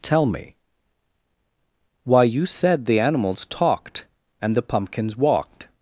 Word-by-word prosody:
Tell 155 0 +2
me" 115 - -5 1.5
"Why, 125 0 +6
you 125 +8 +1
said 175 -8 +1
the 110 -2 +3
animals 110 -8 -1
talked, - - -2 0.3
and 110 +2 -2
the 120 - +2
pumpkins 110 +2 -4
walked." 140 - -1
120 Hz, 125 wpm, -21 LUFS, 110-150 Hz, 1.5 s, Why